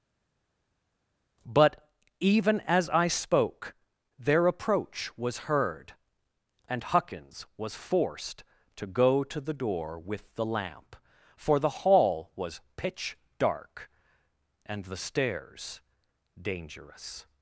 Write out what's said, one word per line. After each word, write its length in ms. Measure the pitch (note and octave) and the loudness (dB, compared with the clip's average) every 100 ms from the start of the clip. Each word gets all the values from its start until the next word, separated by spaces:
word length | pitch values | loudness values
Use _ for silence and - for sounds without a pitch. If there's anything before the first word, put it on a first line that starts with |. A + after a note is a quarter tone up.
| _ _ _ _ _ _ _ _ _ _ _ _ _ _ B2+ | _ _ _ _ _ _ _ _ _ _ _ _ _ _ 2
"But 460 | A#2 D3+ - _ _ _ _ | 6 6 4 _ _ _ _
even 400 | F#3+ G#3+ G3 G#3+ | 4 4 4 0
as 280 | - F3+ E3 | 2 2 4
I 180 | E3 E3+ | 2 2
spoke 680 | - - D#3 A2 - - - _ _ _ - | -2 2 2 2 -2 -16 -16 _ _ _ -4
their 300 | C3 D#3 F3 | 2 4 2
approach 680 | F3 - G3 F#2+ - - - | 0 0 0 0 -10 -12 -6
was 300 | A#2+ - - | -6 -6 -2
heard, 440 | D3 G#2+ D2+ - - _ _ _ _ _ _ - | 0 0 -4 -16 -20 _ _ _ _ _ _ -6
and 160 | B2 | -6
Huckins 640 | - F3 - F2 C#2 - - - | 2 0 0 -14 -14 -20 -18 -8
was 200 | G#2+ - | -8 -8
forced 680 | - F3+ A2 D2 - - - _ _ | 0 0 0 -4 -12 -14 -20 _ _
to 140 | - G2 | -12 -6
go 340 | F#2 B2+ C3+ | 4 4 4
to 180 | C3+ D#3 | -2 -6
the 140 | C#3 | -8
door 420 | C#3+ A#2+ F2+ D#2 E2 | -4 -2 -2 -4 -10
with 380 | E2+ G#2 _ | -8 -8 _
the 120 | - A2 | -6 -2
lamp, 500 | A2+ F#2 D2 _ - _ _ _ _ | -2 -6 -12 _ -20 _ _ _ _
for 240 | - C#3+ | 0 2
the 240 | D3 - | 2 0
hall 480 | F#3+ G3 G#2+ D#2+ E2 | 4 6 4 0 -10
was 260 | - F2 - _ - | -8 -8 -8 _ -8
pitch 400 | - - - - _ _ | -8 -6 -12 -12 _ _
dark 500 | A#2+ D2 - - - _ _ _ _ _ _ _ - | 0 0 -10 -20 -20 _ _ _ _ _ _ _ -8
and 200 | G#2 F2+ | -8 -6
the 100 | F#2 | -10
stairs 840 | - D3+ B2+ F2 C2 - - - _ _ _ _ _ - | -4 -2 -2 -2 -10 -16 -16 -16 _ _ _ _ _ -10
dangerous. 880 | F#2+ F#2 D#2 D#2 D2 - - - - _ | -8 -6 -10 -16 -20 -18 -16 -16 -20 _